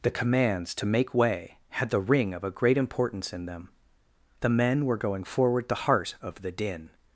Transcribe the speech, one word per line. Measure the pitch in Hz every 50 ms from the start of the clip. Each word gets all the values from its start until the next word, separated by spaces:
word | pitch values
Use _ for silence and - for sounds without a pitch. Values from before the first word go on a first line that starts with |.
| -
The | 117
commands | - - 117 120 123 131 127 113 98 90 87 - -
to | - -
make | 104 107 117 127 - -
way | 120 120 117 101 87 85 - - _ _ _
had | - - 123 113
the | 123 101
ring | 95 104 139 143 113 95 90
of | 87 98
a | 98
great | 92 - 127 120 131
importance | 139 131 120 - - 123 117 - 98 92 - -
in | 90 90
them. | 87 87 85 92 - _ _ _ _ _ _ _ _ _ _ _ _ _ _
The | - 120
men | 120 117 123 123 131 143 147
were | 131 117
going | 104 - 104 98 95 92
forward | - - - 131 123 123 123 120 -
the | 117
heart | - - - 135 101 85 - - -
of | - 92 82 -
the | 92 92
din. | 87 92 107 101 90 80 80 76 - _ _ _ _